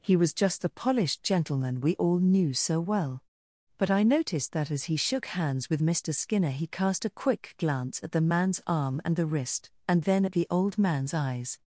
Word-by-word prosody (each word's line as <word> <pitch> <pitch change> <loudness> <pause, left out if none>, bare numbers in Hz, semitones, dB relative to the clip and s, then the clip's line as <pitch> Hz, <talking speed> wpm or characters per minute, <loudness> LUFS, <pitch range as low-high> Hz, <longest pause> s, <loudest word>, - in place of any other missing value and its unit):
He 190 - +4
was 170 -3 +3
just 195 +1 0
the 175 - +1
polished 235 - 0
gentleman 140 -9 0
we 155 +7 +1
all 175 +1 +2
knew 185 -6 +3
so 160 +5 +2
well; 170 -9 -2 0.5
but 195 0 +1
I 195 +1 +4
noticed 220 - +2
that, 155 -3 -2
as 140 -1 -2
he 160 - -1
shook 260 - 0
hands 140 -7 -3
with 155 -1 0
Mister 160 0 +1
Skinner, 180 +1 0
he 150 +5 -4
cast 190 +4 -1
a - - 0
quick 250 +4 -3
glance 135 -7 -2
at 160 - -10
the 165 - +2
man's 175 +3 +1
arm 145 -4 -1
and 170 0 -1
the 170 -2 +1
wrist, 150 -5 -3 0.2
and 175 -2 +4
then 195 +2 +3
at 190 -1 -1
the 170 -2 0
old 190 +4 0
man's 160 -8 +1
eyes. 135 -3 -3
170 Hz, 210 wpm, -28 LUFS, 145-190 Hz, 0.5 s, He